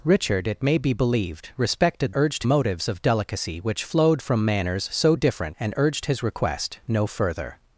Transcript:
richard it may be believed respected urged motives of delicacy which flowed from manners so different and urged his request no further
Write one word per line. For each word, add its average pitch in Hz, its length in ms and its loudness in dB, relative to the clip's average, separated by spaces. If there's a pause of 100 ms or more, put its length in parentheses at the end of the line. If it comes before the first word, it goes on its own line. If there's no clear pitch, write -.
richard 110 440 2
it 104 160 -4
may 151 160 2
be 131 140 0
believed 110 640 -2
respected 127 580 0
urged 147 320 0
motives 117 420 0
of 98 140 -6
delicacy 101 580 -2
which 107 240 -4
flowed 160 380 2
from 110 240 2
manners 98 460 0
so 165 240 4
different 120 460 -2
and 107 160 -2
urged 147 300 0
his 127 180 -2
request - 640 -4
no 107 180 2
further 85 520 -4 (180)